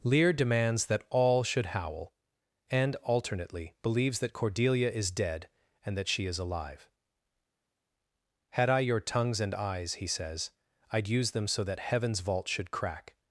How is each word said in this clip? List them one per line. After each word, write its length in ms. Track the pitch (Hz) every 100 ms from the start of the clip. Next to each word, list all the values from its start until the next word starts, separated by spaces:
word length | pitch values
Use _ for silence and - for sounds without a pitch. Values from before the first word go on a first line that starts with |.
Lear 300 | 120 143 170
demands 540 | 151 123 117 117 113 -
that 160 | 107 -
all 320 | 127 127 123
should 240 | 120 - 90
howl, 460 | 98 82 80 82 _ _ _ _ _ _
and, 240 | 131 135 135
alternately, 760 | - 120 - 98 85 87 82 _
believes 340 | 117 117 131 120
that 160 | 123
Cordelia 560 | - 113 104 123 127 123
is 220 | 117 95
dead 360 | 92 92 80 - _ _ _
and 100 | - 95
that 100 | 95
she 180 | -
is 140 | 95 87
alive. 500 | 90 85 73 69 - _ _ _ _ _ _ _ _ _ _ _ _ _ _ _ _
"Had 180 | - 123
I 100 | 131
your 220 | 127 117
tongues 400 | - 123 120 107
and 120 | 101
eyes," 400 | 98 101 92 87
he 120 | - 92
says 440 | - 80 80 - _ _ _ _
"I'd 180 | 110 104
use 240 | 123 120
them 160 | 113 104
so 160 | -
that 160 | 98 92
heaven's 400 | - 123 117 104
vault 260 | 90 92 -
should 240 | - 95
crack." 460 | - 92 78 - _ _